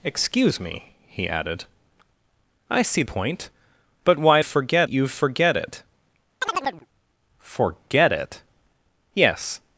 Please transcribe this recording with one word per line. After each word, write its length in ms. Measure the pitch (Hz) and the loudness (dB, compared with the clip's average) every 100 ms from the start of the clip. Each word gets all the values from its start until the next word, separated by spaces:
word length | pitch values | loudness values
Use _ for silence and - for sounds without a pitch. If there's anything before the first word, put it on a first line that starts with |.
"Excuse 560 | 156 - - 240 240 - | -6 -4 -2 2 2 0
me," 360 | 85 - - _ | -8 -12 -16 _
he 240 | _ - 87 | _ -6 -4
added. 360 | 80 78 - - _ _ _ _ _ _ _ _ _ _ | -4 -4 -8 -10 _ _ _ _ _ _ _ _ _ _
"I 120 | - | 0
see 220 | 233 - | 0 -2
point. 480 | 127 - 104 180 - _ _ _ _ _ | -2 -4 -6 -6 -14 _ _ _ _ _
But 140 | - 156 | 0 4
why 220 | 156 151 | 6 4
forget 480 | 156 147 127 165 165 | 2 -2 0 0 2
you 180 | 131 135 | 0 -2
forget 480 | - 143 127 170 | 0 -2 2 0
it?" 280 | 107 - - _ _ _ _ _ _ 508 359 277 165 - _ _ _ _ _ | 0 -6 -14 _ _ _ _ _ _ -6 -4 -6 -8 -20 _ _ _ _ _
"Forget 760 | - - 101 78 _ 135 160 | -14 -2 -2 -2 _ 2 2
it!" 300 | 80 - - _ _ _ _ _ _ _ | 2 -6 -14 _ _ _ _ _ _ _
"Yes. 460 | - 135 78 - - _ | 2 2 2 -10 -12 _